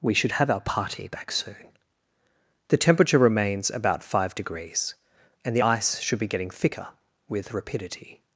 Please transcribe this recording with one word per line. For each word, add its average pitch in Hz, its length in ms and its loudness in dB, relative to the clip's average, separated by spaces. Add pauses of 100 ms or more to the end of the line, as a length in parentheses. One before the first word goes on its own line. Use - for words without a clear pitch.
We 117 140 2
should - 180 0
have 143 160 2
our 101 120 0
party - 460 -6
back - 240 -12
soon. - 360 -8 (1000)
The 156 80 6
temperature 165 420 6
remains 104 500 4
about 104 340 -2
five 95 300 -2
degrees - 640 -8 (480)
and 117 120 -4
the 123 80 4
ice 113 400 2
should - 180 -2
be 110 80 -2
getting 92 240 -4
thicker - 380 -4 (400)
with 104 240 -4
rapidity. - 680 -10 (140)